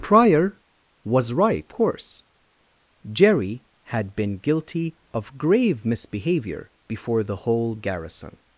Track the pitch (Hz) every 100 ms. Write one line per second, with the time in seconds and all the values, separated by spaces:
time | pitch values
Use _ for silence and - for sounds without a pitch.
0 | - 214 240 156 190 - _ _ _ _
1 | 107 127 117 123 214 85 - - 208 -
2 | - - _ _ _ _ _ _ _ _
3 | - 107 202 202 95 120 _ _ - 117
4 | 98 104 104 98 139 160 156 165 165 _
5 | _ 113 - 139 147 220 240 127 110 113
6 | - 104 117 175 101 - - _ - 107
7 | - 113 104 98 - 117 117 110 98 90
8 | 82 - 78 - _